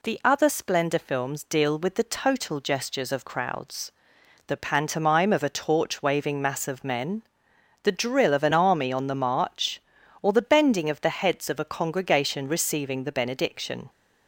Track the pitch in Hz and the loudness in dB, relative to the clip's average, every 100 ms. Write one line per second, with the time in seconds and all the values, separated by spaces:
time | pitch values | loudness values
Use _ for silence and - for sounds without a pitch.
0 | - 220 - 277 302 - - 175 170 160 | -6 -2 0 4 2 2 0 0 2 -2
1 | - 131 127 147 - 156 147 151 185 - | -2 -4 -2 -6 -2 0 2 0 -2 -2
2 | 220 - 269 269 - 147 - 135 - - | -4 0 0 0 -4 -6 -2 -4 -4 -6
3 | 127 135 - 131 123 - - - - _ | -4 -6 -6 -6 -6 -6 -10 -12 -12 _
4 | _ _ _ _ - 143 - 147 151 160 | _ _ _ _ -6 -6 0 -2 0 0
5 | 156 156 196 170 143 - - 156 - - | 2 4 4 2 0 -4 0 0 0 -2
6 | 143 143 143 143 139 139 - 131 139 120 | 0 0 -2 -2 -2 -2 -6 -6 -6 -4
7 | 143 214 _ _ _ _ _ _ 208 185 | -4 -6 _ _ _ _ _ _ -2 -2
8 | 240 269 196 143 151 160 190 170 127 131 | 0 2 4 4 4 4 4 2 0 -2
9 | 139 139 127 135 180 - - - _ _ | -2 -2 0 0 -2 -2 -6 -6 _ _
10 | _ - 196 214 - 302 294 190 151 147 | _ -2 2 2 4 6 6 4 0 0
11 | 160 - 185 - - 143 156 - 165 185 | -2 0 0 0 -4 -6 -6 -2 -2 -2
12 | 185 151 143 143 139 170 - 151 139 131 | 2 2 2 -4 -4 -2 -2 -2 -4 -4
13 | 131 135 120 131 170 - - 123 135 _ | -4 -4 -4 -2 -4 -4 -10 -10 -12 _
14 | _ _ | _ _